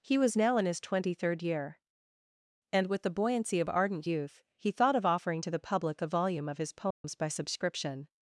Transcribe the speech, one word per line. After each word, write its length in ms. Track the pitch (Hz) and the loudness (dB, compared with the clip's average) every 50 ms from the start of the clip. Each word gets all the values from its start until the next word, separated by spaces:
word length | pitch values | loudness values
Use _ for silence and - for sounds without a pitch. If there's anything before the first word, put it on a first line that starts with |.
He 160 | _ - 262 | _ 2 2
was 180 | 277 269 240 - | 4 4 4 4
now 220 | 214 214 233 254 | 4 4 4 4
in 80 | 233 196 | 2 2
his 160 | 180 170 - | 0 -2 -4
twenty 320 | - - 202 190 185 185 175 | -4 -2 -2 0 0 -2 -2
third 300 | - - 170 170 165 175 | 0 0 -2 -2 0 -2
year; 360 | 170 165 151 139 143 151 _ _ _ _ _ _ _ _ _ _ _ _ _ _ _ _ _ _ _ - | -2 -2 -2 -4 -6 -10 _ _ _ _ _ _ _ _ _ _ _ _ _ _ _ _ _ _ _ 2
and 140 | 190 185 | 2 2
with 160 | 185 196 196 - | 2 -2 -2 -2
the 80 | 190 | -2
buoyancy 480 | 165 196 208 233 247 233 220 - - 175 | 0 0 0 2 2 0 0 0 0 0
of 100 | 165 - | 0 2
ardent 400 | - 175 190 202 196 160 151 | 2 2 2 2 0 -4 -2
youth, 380 | 170 165 156 143 143 - - _ _ _ | -2 -2 -2 -2 -6 -10 -18 _ _ _
he 160 | _ - 208 | _ -4 -4
thought 240 | 190 - 247 269 269 | 2 4 4 4 4
of 100 | 247 196 | 4 4
offering 380 | 180 170 175 - 180 165 160 | 4 2 2 0 -2 -2 -2
to 80 | 160 170 | -2 -4
the 100 | 165 160 | -4 -4
public 440 | - - 202 185 165 160 151 - | -2 -2 -2 0 0 -2 -2 -4
a 40 | 165 | -4
volume 420 | 156 175 170 180 190 180 165 147 147 | -2 0 0 0 0 -2 -2 -4 -6
of 100 | 143 - | -4 -4
his 120 | 160 151 | -6 -6
poems 440 | - - - 196 - _ - 151 - | -6 -4 -6 -6 -4 _ -10 -12 -6
by 140 | _ 160 156 | _ -4 -4
subscription. 800 | - - 147 - - - - 175 - - - 147 135 135 143 _ _ _ _ _ | -4 -6 -6 -6 -6 -4 -4 -4 -4 -4 -6 -6 -6 -8 -12 _ _ _ _ _